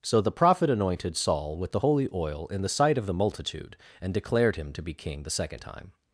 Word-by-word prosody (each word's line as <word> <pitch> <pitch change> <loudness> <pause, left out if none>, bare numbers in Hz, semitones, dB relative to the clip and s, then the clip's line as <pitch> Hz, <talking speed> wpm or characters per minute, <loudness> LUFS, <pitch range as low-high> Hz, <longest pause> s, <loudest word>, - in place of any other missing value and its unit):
So 115 - +4
the 105 - +1
prophet 175 -1 +5
anointed 90 -8 0
Saul 75 -1 0
with 90 0 -6
the - - 0
holy 140 -1 +3
oil 80 -2 -4
in 100 -1 -5
the 95 - -2
sight 145 +5 +4
of 115 - -3
the 95 - -2
multitude, 100 +3 -3 0.2
and 95 +1 -5
declared 115 +2 +2
him 75 -3 -9
to - - -9
be - - -8
king 75 -1 -10
the - - -9
second - - -3
time. - - -16
95 Hz, 235 wpm, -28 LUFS, 85-125 Hz, 0.2 s, prophet